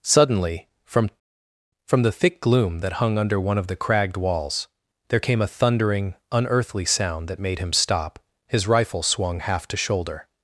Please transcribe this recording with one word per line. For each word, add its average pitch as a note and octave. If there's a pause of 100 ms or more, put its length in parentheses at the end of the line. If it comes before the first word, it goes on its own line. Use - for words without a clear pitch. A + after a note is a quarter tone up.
Suddenly, G2 (180)
from A2 (760)
from B2+
the A2
thick -
gloom A2+
that F#2
hung A2+
under G#2
one G2+
of F#2+
the F#2
cragged G2+
walls, F2 (420)
there A#2
came A2+
a G2+
thundering, G#2+ (160)
unearthly A#2+
sound E2
that F#2
made F#2+
him F2+
stop, - (280)
his G#2
rifle A2+
swung F2
half F#2
to -
shoulder. E2 (160)